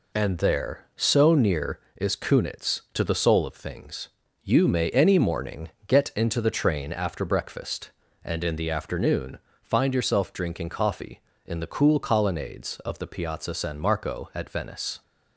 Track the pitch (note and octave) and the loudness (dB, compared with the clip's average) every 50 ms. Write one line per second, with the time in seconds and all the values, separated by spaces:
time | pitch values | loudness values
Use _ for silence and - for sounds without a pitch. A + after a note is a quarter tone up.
0 | _ _ _ G#2+ G#2+ G2+ F#2 E2+ G2+ F#2 D#2+ C#2+ C2+ A1+ C#2+ - - _ _ - | _ _ _ -2 0 0 0 2 2 2 2 0 -2 -6 -8 -12 -16 _ _ -2
1 | - - - C#3+ D3 D#3+ E3 D3+ A#2 G#2 F2+ D#2 C#2+ C#2 D2+ _ _ _ _ - | 0 2 6 6 6 6 6 6 4 4 2 0 -2 -4 -6 _ _ _ _ -4
2 | G2+ G2 - - - - C#3 B2+ F2 C#2+ - - - - - - _ _ _ - | -2 -2 -2 -4 0 4 4 4 4 2 -6 -6 -6 -6 -6 -6 _ _ _ -2
3 | G2+ F2 F#2 - - A#2+ A2 F#2+ D#2 C#2 - - - D#2 B1+ A1+ - C#2 - - | 0 0 0 2 4 4 4 4 2 0 -6 -10 -12 -12 -10 -10 -14 -14 -14 -14
4 | - - _ _ _ _ _ _ _ - A2 D#3 F#3+ C#3+ F2+ E2+ E2 E2 - B2 | -14 -14 _ _ _ _ _ _ _ 2 4 4 4 4 2 2 0 2 2 4
5 | D#3 G3 G3 F3+ B2+ F2 D#2+ B1 C2+ A#1 - - F2+ - _ _ - - C3 C#3+ | 4 4 4 4 2 2 0 -2 -4 -6 -8 -10 -10 -12 _ _ -2 2 2 2
6 | C#3+ - - G#2 A2+ A2+ - B2 G#2+ A2+ - - - G2 D#2 D2 C#2 D2 - - | 2 2 -2 -2 0 0 0 0 0 0 -2 0 0 0 0 0 -4 -6 -6 -4
7 | F2+ F2 - - G2 F2+ G2 F2+ - - - - - - - - - - _ _ | -4 -6 -4 -6 -4 0 0 -2 -2 -4 -12 -12 -8 -8 -8 -10 -10 -16 _ _
8 | _ _ _ _ - - E2 E2 E2+ E2+ E2 D#2+ E2 D#2+ D#2+ D#2 - - F2 E2+ | _ _ _ _ -8 -6 -6 -2 -2 -2 -2 -2 -2 -2 -2 -4 -4 -4 -4 0
9 | G2+ D#3 D3 E2+ C2 C2 - - _ _ _ _ _ _ - A2+ C3 C#3 B2+ B2+ | 0 0 0 0 -2 -6 -12 -16 _ _ _ _ _ _ 0 2 2 2 0 -2
10 | A#2+ - A2+ G2+ F#2 - _ - F2+ E2+ E2 - E2+ D#2+ - - A2 G#2 - - | 0 2 2 0 0 0 _ -4 -4 -4 -4 -6 -6 -8 -2 0 0 0 0 -4
11 | - - - _ _ _ _ _ _ - E2+ E2 E2 - - - C#3+ D3+ D3+ C#3+ | -12 -14 -14 _ _ _ _ _ _ -6 -6 -6 -6 -6 0 2 4 4 4 2
12 | - - A2+ A2 G#2 G2 F2 D2+ C2+ A1+ G1+ - - - - - - - - - | 2 2 2 2 2 2 0 -2 -6 -8 -10 -12 -10 -12 -12 -8 -8 -8 -6 -6
13 | F2 - - - E2+ D#2+ D#2+ D#2 - - E2 - - D#2+ D2 D2+ - G2+ A2 - | -8 -8 -6 -6 -4 -4 -6 -6 -6 -8 -6 -6 -6 -6 -6 -2 0 0 0 0
14 | - D2 A#1+ A#1+ C2 - _ F2 - - - F2+ C2+ G1+ - - - - - - | -2 -6 -6 -6 -10 -10 _ -10 -10 -6 -8 -8 -8 -8 -10 -8 -8 -8 -8 -10
15 | _ _ _ _ _ _ _ | _ _ _ _ _ _ _